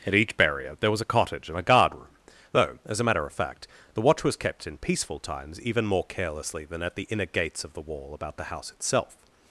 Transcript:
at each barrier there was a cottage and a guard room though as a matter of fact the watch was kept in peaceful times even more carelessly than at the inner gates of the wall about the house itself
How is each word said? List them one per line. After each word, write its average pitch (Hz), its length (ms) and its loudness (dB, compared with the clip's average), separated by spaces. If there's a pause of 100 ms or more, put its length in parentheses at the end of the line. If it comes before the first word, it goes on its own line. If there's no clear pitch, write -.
at 98 100 2
each 110 220 4
barrier 73 420 0
there 107 120 4
was 107 100 -2
a 113 40 -4
cottage 92 440 0
and 82 80 -4
a 90 40 -2
guard 95 320 6
room - 140 -16 (440)
though 104 340 2
as 107 140 -4
a 120 40 0
matter 98 220 2
of 69 80 -12
fact - 340 -6 (260)
the 110 80 -2
watch 139 220 4
was 143 120 0
kept - 300 -6
in 78 120 -10
peaceful - 420 -4
times 73 420 -10
even 117 240 0
more 95 200 2
carelessly 78 600 -6
than 82 160 -8
at 87 140 -4
the 98 120 -6
inner 104 180 -2
gates 87 380 -2
of 80 100 -12
the 82 80 -10
wall 73 320 -10
about 76 240 -8
the 80 80 -8
house - 260 -10
itself - 460 -2 (340)